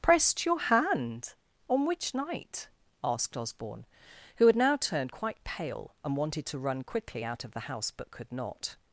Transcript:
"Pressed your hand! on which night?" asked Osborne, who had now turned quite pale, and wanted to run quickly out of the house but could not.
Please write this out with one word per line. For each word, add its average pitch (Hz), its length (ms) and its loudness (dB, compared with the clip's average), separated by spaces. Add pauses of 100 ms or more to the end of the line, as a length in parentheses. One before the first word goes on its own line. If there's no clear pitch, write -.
"Pressed - 460 4
your 339 120 2
hand! 160 760 0 (340)
on 277 160 2
which 339 300 -2
night?" - 540 -6 (340)
asked 123 340 -2
Osborne, 113 480 -8 (520)
who 233 100 10
had 226 80 10
now 262 200 4
turned 143 380 -2
quite - 320 -8
pale, - 500 -8 (120)
and 139 120 0
wanted 151 300 -2
to - 140 -6
run 131 260 -2
quickly - 400 -4
out 117 220 -4
of 107 80 -12
the - 160 -8
house 117 240 -6
but - 180 -12
could - 220 -12
not. 120 440 -6 (160)